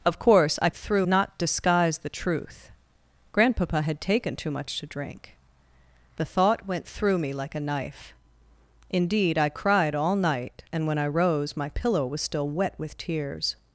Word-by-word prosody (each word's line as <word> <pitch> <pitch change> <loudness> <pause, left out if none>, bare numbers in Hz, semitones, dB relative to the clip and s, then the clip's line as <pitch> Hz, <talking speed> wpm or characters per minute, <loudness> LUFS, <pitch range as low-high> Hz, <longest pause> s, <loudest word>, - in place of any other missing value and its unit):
Of 175 -1 +3
course 180 -10 +6
I 175 - +5
through 200 -3 0
not 190 +1 +2
disguise 170 -1 +2
the - - -8
truth. - - -5 0.6
Grandpapa 205 -8 +3
had 155 -1 -3
taken 220 +8 0
too 155 - -5
much 145 0 -4
to - - -11
drink. 145 - -11 0.8
The 160 - -1
thought 195 +4 +2
went 180 -4 -4
through 200 -3 0
me 145 -5 -3
like 140 +3 -7
a - - -3
knife. 145 - -6 0.8
Indeed, 180 -1 +1
I 150 -1 +4
cried 175 -2 +2
all 160 +6 +1
night, 155 -10 -2
and 165 -1 -2
when 155 -1 0
I 145 0 0
rose 155 -1 +1
my 145 -1 -3
pillow 190 - 0
was 145 +4 -5
still 145 -2 -2
wet 180 +6 -2
with 155 -1 -9
tears. 145 - -3
160 Hz, 170 wpm, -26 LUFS, 145-185 Hz, 0.8 s, course